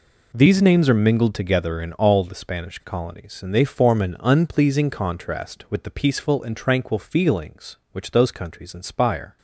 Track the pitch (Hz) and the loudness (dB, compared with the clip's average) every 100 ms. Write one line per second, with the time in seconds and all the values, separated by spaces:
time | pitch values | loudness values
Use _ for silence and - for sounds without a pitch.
0 | _ _ _ 117 156 190 190 175 143 110 | _ _ _ 4 4 6 4 6 4 4
1 | 107 113 117 104 92 92 85 82 82 80 | 4 4 0 -2 0 0 0 -6 -8 0
2 | 104 101 90 92 - 87 87 - - 90 | 2 2 0 -12 -10 -10 -10 -16 -10 -8
3 | 85 - 104 - 92 104 143 - 123 110 | -8 -14 -20 -14 -2 0 0 2 2 4
4 | 95 - 120 143 165 - 147 139 147 - | -2 -2 2 2 2 0 0 0 -2 -2
5 | 92 90 - - - - - 104 - - | -6 -4 -8 -8 -10 -16 -8 -8 -8 -2
6 | 143 - - 143 120 110 - 127 - 104 | -2 -2 -2 -4 -4 -6 -2 -2 -2 -6
7 | - 170 180 95 76 - - - _ 95 | -4 -2 0 0 -4 -16 -20 -20 _ -12
8 | - 120 127 - 87 - - 87 - - | 0 2 2 -2 -12 -12 -16 -16 -12 -2
9 | 120 78 - _ | -2 -2 -10 _